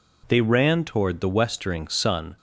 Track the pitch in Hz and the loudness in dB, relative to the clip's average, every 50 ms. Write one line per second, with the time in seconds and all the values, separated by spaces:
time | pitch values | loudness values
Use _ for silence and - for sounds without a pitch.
0 | _ _ _ _ - - 123 123 117 110 120 123 135 151 165 170 156 - - 110 | _ _ _ _ -4 0 2 2 4 4 4 4 4 4 2 0 -2 -2 -2 0
1 | 98 92 87 82 - 95 92 107 117 117 - - - 98 87 82 78 76 - - | 0 0 -2 -2 -4 0 2 0 0 0 -2 -8 -6 -6 -4 -6 -6 -6 -6 -2
2 | - 113 92 82 80 82 82 _ | -2 -2 -2 -2 -6 -10 -14 _